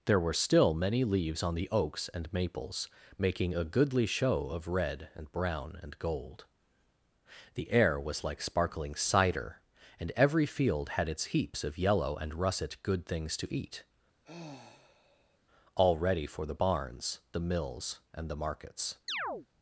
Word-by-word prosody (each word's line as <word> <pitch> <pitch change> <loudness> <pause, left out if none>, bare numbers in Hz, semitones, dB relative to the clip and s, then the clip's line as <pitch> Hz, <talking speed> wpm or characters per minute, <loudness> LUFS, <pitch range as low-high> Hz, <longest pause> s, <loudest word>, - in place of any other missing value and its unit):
There 105 -4 +6
were 85 -2 0
still 80 - +6
many 95 +10 +2
leaves 90 -8 0
on 85 -1 0
the 85 - -3
oaks - - 0
and 85 -2 -8
maples, 90 -1 -3 0.3
making 90 -2 +1
a 85 0 0
goodly 125 - +3
show 130 +7 +1
of 85 -1 -7
red 90 0 -2
and 75 -2 -14
brown 90 -2 -3
and - - -13
gold. - - -5 1.1
The - - -7
air 100 -12 +6
was 75 +1 -4
like - - -5
sparkling 80 -4 -1
cider, 95 +2 +3 0.4
and 85 0 -5
every 145 +4 +6
field 75 - 0
had - - 0
its - - -2
heaps - - -1
of - - -5
yellow 75 - +2
and 80 0 -7
russet 90 +2 -1
good 95 -4 -1
things 80 -3 -3
to - - -5
eat, - - -6 1.9
all 90 -3 +6
ready 85 -3 +1
for 80 - -7
the 75 -1 -6
barns, 75 -9 -1
the 85 - -3
mills, 85 -7 -3
and 80 0 -7
the 75 - -5
markets. 75 0 -5
85 Hz, 155 wpm, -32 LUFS, 80-95 Hz, 1.9 s, There